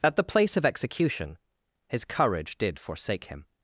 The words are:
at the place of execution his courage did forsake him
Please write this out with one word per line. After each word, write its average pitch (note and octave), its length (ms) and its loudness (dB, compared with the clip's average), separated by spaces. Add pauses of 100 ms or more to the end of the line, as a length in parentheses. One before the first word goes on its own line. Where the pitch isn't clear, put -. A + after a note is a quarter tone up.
at D#3 120 2
the G3+ 80 4
place G#3 340 2
of D#3 80 2
execution A#2+ 720 -2 (500)
his - 180 -4
courage F#2 520 0
did F#2+ 220 -2
forsake - 480 -6
him D2 200 -14 (180)